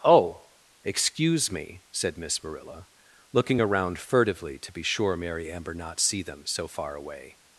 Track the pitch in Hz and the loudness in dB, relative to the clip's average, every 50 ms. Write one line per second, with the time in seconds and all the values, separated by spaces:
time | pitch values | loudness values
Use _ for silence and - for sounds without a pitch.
0 | - 139 170 147 92 85 85 - - _ _ _ _ _ _ _ - - 98 - | 8 10 8 8 8 4 -6 -10 -20 _ _ _ _ _ _ _ -6 -4 -2 0
1 | - - - - 156 165 165 156 - - 98 80 71 - - 95 _ _ - - | -2 -2 0 2 2 2 2 2 0 -2 -2 -6 -8 -10 -16 -20 _ _ -6 -2
2 | - 90 76 82 82 76 - - - 80 76 69 - - - 80 98 _ _ _ | -2 -2 -2 -4 -6 -4 -4 -4 -4 -8 -10 -10 -12 -16 -16 -16 -18 _ _ _
3 | _ - - - _ _ - 120 123 - 135 120 110 101 101 98 92 90 90 - | _ -20 -20 -20 _ _ 2 2 4 4 4 4 4 4 4 2 2 0 -2 -6
4 | - - - 127 117 104 92 - 87 76 67 65 - - - 85 80 - - - | -4 2 4 6 6 4 2 -4 -8 -10 -10 -10 -14 -12 -10 -6 -4 -4 0 0
5 | 107 98 90 85 87 87 82 82 82 78 85 87 80 82 82 87 85 82 80 - | 0 0 0 0 -4 -4 -6 -6 -6 -8 -10 -8 -8 -8 -8 -8 -10 -10 -4 0
6 | - - - 98 85 - 73 71 73 - - - 85 78 - - 78 73 71 71 | 0 0 0 -2 -6 -8 -12 -12 -8 -8 -6 -6 -6 -6 -6 -6 -6 -6 -6 -8
7 | 71 73 73 69 64 69 - _ _ _ _ | -10 -12 -12 -14 -16 -18 -20 _ _ _ _